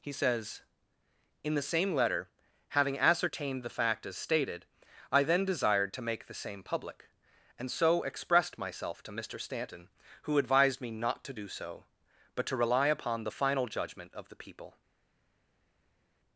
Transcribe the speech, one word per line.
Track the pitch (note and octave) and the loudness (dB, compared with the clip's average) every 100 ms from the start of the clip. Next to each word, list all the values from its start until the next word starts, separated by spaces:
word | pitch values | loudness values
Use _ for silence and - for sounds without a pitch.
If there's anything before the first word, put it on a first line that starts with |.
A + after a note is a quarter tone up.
He | - | -8
says: | C#3 C3+ A#2+ G#2+ - _ _ _ _ _ _ _ _ | 0 0 0 -4 -12 _ _ _ _ _ _ _ _
(in | D3+ | -2
the | D3+ | -2
same | C#3 E3 G3 | 0 0 0
letter) | D3+ A2+ F2 F#2+ _ _ _ _ | 2 2 0 -4 _ _ _ _
"Having | D3 C#3 C3+ | 0 0 2
ascertained | C#3 E3+ E3+ - C#3+ C3 | 2 4 0 -2 -4 -4
the | A#2+ | -4
fact | - A#2 A2 G2+ | 0 0 0 -4
as | F#2 | -8
stated, | - D#3+ A#2 F2 - _ - - - | 0 0 0 -4 -12 _ -20 -20 2
I | C#3 | 2
then | C#3+ F3+ | 4 2
desired | F#3+ E3 A2+ G2+ G2 | 2 2 4 4 2
to | - | -2
make | A#2 A2+ | -4 -4
the | - | -8
same | A2+ A2+ G2+ | -10 -8 -10
public, | - E3+ F2 - - _ _ _ _ - | -4 -4 -4 -12 -20 _ _ _ _ -8
and | B2+ | -6
so | - E3 E3+ | 2 4 4
expressed | C#3 - - F3 - - | 0 -6 4 4 4 -6
myself | F#2+ - F#2 - | -6 -4 -6 -6
to | - | -8
Mister | G#2 A2 A2+ | -10 -8 -10
Stanton, | - B2 A#2+ F2 F2+ _ - - | -6 -6 -6 -10 -16 _ -20 -12
who | - D3 | 2 2
advised | B2+ C3 C#3 B2+ | 4 4 4 2
me | A#2+ | -6
not | A2 A#2 - - | -2 -2 -2 -8
to | |
do | A#2+ G2+ | -10 -8
so, | - E2+ F2 - _ _ _ _ | -8 -8 -8 -14 _ _ _ _
but | - | -4
to | - | -2
rely | B2+ A#2 B2 C#3+ | 0 4 4 4
upon | D3+ B2 A2+ | 2 0 -2
the | G#2+ | -4
final | - C3+ C#3 B2 | 0 2 2 0
judgment | G#2+ F2 - F2 | -2 -4 -6 -12
of | - F#2+ | -12 -12
the | - | -16
people." | - F2+ E2+ _ _ _ _ _ _ _ _ _ _ _ _ _ _ _ _ | -16 -14 -16 _ _ _ _ _ _ _ _ _ _ _ _ _ _ _ _